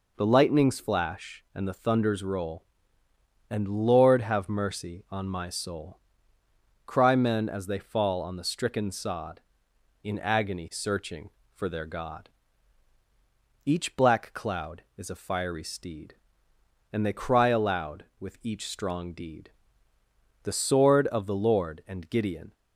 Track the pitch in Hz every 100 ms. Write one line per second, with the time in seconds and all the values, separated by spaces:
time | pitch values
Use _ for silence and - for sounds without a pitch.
0 | _ - 104 123 147 147 135 - - 95
1 | 82 90 - - _ - 98 92 - 113
2 | 107 101 95 95 82 82 _ _ _ _
3 | _ _ _ _ _ 107 98 104 110 123
4 | 131 127 107 107 92 104 101 - 90 87
5 | _ 98 95 92 87 - - 82 78 -
6 | _ _ _ _ _ _ _ _ - 135
7 | 127 131 123 110 107 101 92 98 - 110
8 | 101 90 85 90 87 - 120 110 104 -
9 | 107 85 78 - _ _ _ _ _ _
10 | 104 101 101 110 104 90 82 - 107 101
11 | - 82 - _ _ _ 95 85 80 85
12 | 82 78 - _ _ _ _ _ _ _
13 | _ _ _ _ _ _ - 165 - -
14 | 127 113 - - 110 90 78 80 _ -
15 | 95 90 - 92 90 82 80 - 90 76
16 | 78 _ _ _ _ _ _ _ _ 107
17 | 104 98 - 123 120 117 104 92 78 76
18 | - _ 95 - 117 104 - - 98 90
19 | 87 85 85 80 - _ _ _ _ _
20 | _ _ _ _ - - - 135 139 139
21 | 139 113 98 98 110 107 82 76 - 92
22 | 82 117 104 80 101 _ _